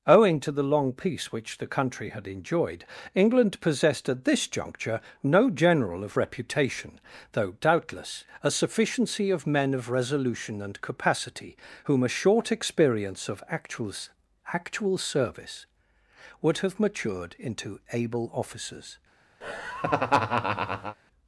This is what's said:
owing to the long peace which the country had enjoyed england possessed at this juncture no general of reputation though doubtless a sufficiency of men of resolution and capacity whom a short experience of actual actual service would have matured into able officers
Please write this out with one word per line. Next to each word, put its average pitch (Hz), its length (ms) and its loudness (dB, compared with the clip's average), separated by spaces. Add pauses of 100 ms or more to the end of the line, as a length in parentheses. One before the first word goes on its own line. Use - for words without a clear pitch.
owing 175 320 8
to 151 120 -4
the 143 120 -2
long 139 300 2
peace - 380 -4
which - 280 -10
the 110 80 -6
country 135 420 -2
had 98 180 -10
enjoyed 98 580 -2 (280)
england 226 480 4
possessed 147 480 2
at 127 160 -2
this 294 220 2
juncture - 520 -6 (220)
no 190 300 4
general 139 520 4
of 104 140 -2
reputation - 880 -2 (320)
though 101 260 0
doubtless 151 640 0 (180)
a 147 80 2
sufficiency 202 800 0
of 180 160 0
men 139 280 2
of 123 160 -2
resolution 123 720 -2
and 101 180 -10
capacity - 800 -4 (280)
whom 131 180 2
a 120 60 2
short 220 420 2
experience 113 760 0
of 104 220 -8
actual - 420 -8 (640)
actual 185 460 -2
service - 680 -4 (800)
would 156 160 2
have 190 200 -2
matured 104 600 -2
into 110 420 -8 (100)
able 120 440 -2
officers - 640 -8 (2250)